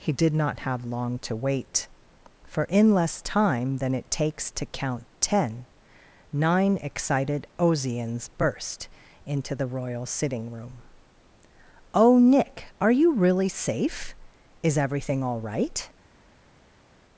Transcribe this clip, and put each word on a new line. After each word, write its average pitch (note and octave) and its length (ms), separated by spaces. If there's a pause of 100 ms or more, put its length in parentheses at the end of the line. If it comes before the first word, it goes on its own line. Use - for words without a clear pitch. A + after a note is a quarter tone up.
He - 100
did D#3 220
not D3+ 280
have B2+ 220
long A#2+ 360
to - 160
wait, C3 520 (560)
for - 200
in G#3 320
less E3+ 260
time C3+ 560
than C3 160
it B2 160
takes - 400
to - 160
count B2 400 (140)
ten, B2 480 (640)
nine F3+ 480
excited C3+ 680 (120)
Ozians B2 800
burst - 500 (380)
into C#3 280
the C3 120
Royal B2 400
Sitting A#2+ 440
room. A#2 280 (1120)
"Oh, A#3 260
Nick! B3 500 (120)
Are G#3 100
you D4+ 220
really F#3 380
safe? - 680 (460)
Is D#3 160
everything C3+ 440
all A#2+ 200
right?" A2+ 480 (1300)